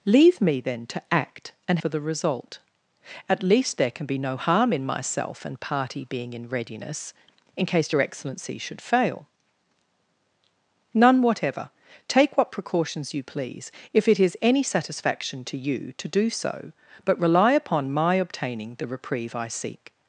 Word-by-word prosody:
Leave 295 Hz, -, +8 dB
me, 155 Hz, -9 st, +3 dB
then, 125 Hz, -2 st, -5 dB
to -, -, -7 dB
act, -, -, -1 dB
and 180 Hz, -, +3 dB
for 160 Hz, 0 st, -2 dB
the 155 Hz, -1 st, -3 dB
result." 155 Hz, -4 st, -3 dB, 0.7 s
"At 190 Hz, 0 st, +1 dB
least, 220 Hz, +7 st, +3 dB
there 120 Hz, -, +1 dB
can 150 Hz, -, -8 dB
be 135 Hz, -1 st, -3 dB
no 130 Hz, -1 st, -3 dB
harm 220 Hz, -, +3 dB
in 135 Hz, -4 st, -1 dB
myself -, -, -4 dB
and 130 Hz, -, -9 dB
party 140 Hz, -1 st, -4 dB
being 120 Hz, -2 st, -8 dB
in 120 Hz, 0 st, -11 dB
readiness, 125 Hz, +4 st, -7 dB, 0.4 s
in 185 Hz, -, -1 dB
case 165 Hz, -3 st, +1 dB
your -, -, +3 dB
excellency -, -, -5 dB
should -, -, -9 dB
fail." 245 Hz, +1 st, +1 dB, 1.7 s
"None 250 Hz, +3 st, +8 dB
whatever. 235 Hz, -3 st, 0 dB, 0.4 s
Take 275 Hz, +2 st, +5 dB
what 270 Hz, -4 st, +3 dB
precautions 165 Hz, -8 st, -3 dB
you 145 Hz, -3 st, -4 dB
please, 135 Hz, -1 st, -9 dB, 0.2 s
if 220 Hz, 0 st, +4 dB
it 210 Hz, -2 st, +6 dB
is 185 Hz, -2 st, +3 dB
any 250 Hz, +4 st, +5 dB
satisfaction 150 Hz, -, -3 dB
to 140 Hz, -, -7 dB
you 130 Hz, -1 st, -4 dB
to -, -, -7 dB
do 205 Hz, +7 st, +2 dB
so; -, -, -5 dB, 0.3 s
but 190 Hz, -2 st, +2 dB
rely 180 Hz, +8 st, +6 dB
upon 160 Hz, -, +1 dB
my 165 Hz, +5 st, +3 dB
obtaining 125 Hz, -11 st, -3 dB
the -, -, -6 dB
reprieve 125 Hz, -2 st, -6 dB
I 115 Hz, -1 st, -5 dB
seek." -, -, -8 dB
155 Hz, 165 wpm, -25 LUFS, 130-200 Hz, 1.7 s, Leave